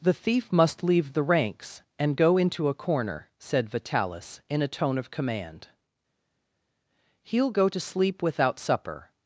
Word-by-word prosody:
"The 180 0 +4
thief 235 +2 -1
must 165 -1 +4
leave 175 -6 +2
the 155 - +1
ranks 150 - 0 0.2
and 145 -1 0
go 165 +2 +6
into 180 -5 +1
a - - -1
corner," 120 - -3
said 125 -5 -2
Vitalis 95 -6 -4
in 150 0 0
a 140 - -4
tone 140 -5 -1
of 130 -1 -7
command; 105 - -6 1.5
"he'll 255 +4 0
go 195 -3 +4
to 185 -1 -5
sleep 190 +2 -1
without 150 -6 +1
supper." - - -3
150 Hz, 155 wpm, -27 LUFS, 130-180 Hz, 1.5 s, go